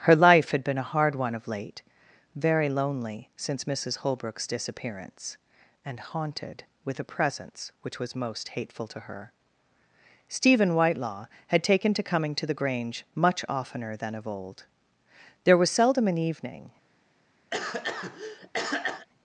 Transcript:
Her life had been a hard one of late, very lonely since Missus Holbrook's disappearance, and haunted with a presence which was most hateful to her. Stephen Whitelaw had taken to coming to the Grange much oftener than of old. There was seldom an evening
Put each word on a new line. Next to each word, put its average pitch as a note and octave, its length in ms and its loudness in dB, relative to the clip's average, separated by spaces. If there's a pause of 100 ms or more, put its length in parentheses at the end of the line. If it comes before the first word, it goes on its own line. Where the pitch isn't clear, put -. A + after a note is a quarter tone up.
Her E3 140 8
life E3+ 340 8
had C3+ 140 0
been C3+ 160 0
a B2+ 100 -6
hard D3+ 260 2
one B2 200 -2
of A2 120 -8
late, G#2 360 -8 (520)
very D#3 340 2
lonely C3 680 -2
since - 320 -6
Missus C#3 300 -4
Holbrook's B2 500 -4
disappearance, - 920 -8 (480)
and A#2+ 140 -10
haunted - 640 -8 (200)
with C3+ 160 -6
a C#3+ 40 -6
presence - 680 -4 (120)
which - 160 -8
was B2 160 -6
most A#2+ 340 -6
hateful A2+ 380 -8
to A2 160 -12
her. G2+ 320 -14 (960)
Stephen G#3+ 440 4
Whitelaw B2 520 0 (220)
had E3+ 160 4
taken G3+ 320 4
to G3+ 80 -2
coming D#3 320 0
to - 100 -4
the D3 80 -2
Grange B2 600 -4
much F3 360 2
oftener A#2+ 480 -6
than A2 180 -6
of A2 100 -8
old. G2 380 -8 (800)
There F3+ 140 8
was E3+ 120 4
seldom A#3+ 380 4
an E3+ 100 2
evening D#3+ 540 -4 (2500)